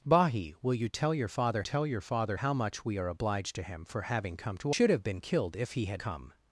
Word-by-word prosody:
"Bahi, 135 - +5
will 125 0 +2
you 115 -1 0
tell 150 +9 +1
your 130 -7 0
father 115 +1 +1
tell 145 +10 0
your 125 -8 -1
father 110 -1 -1
how 140 +8 +1
much 115 -6 -2
we 105 -4 -2
are 90 -1 -1
obliged 100 +2 -2
to 95 - -5
him 85 -3 -10
for 105 - -5
having 100 -6 -2
come 100 -7 -6
to 145 +6 0
should 235 +10 +6
have 110 - +5
been 95 -3 -3
killed 85 - 0
if 125 0 -3
he 115 -4 -1
had 100 -2 -5
come." - - -7
110 Hz, 260 wpm, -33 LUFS, 95-125 Hz, -, should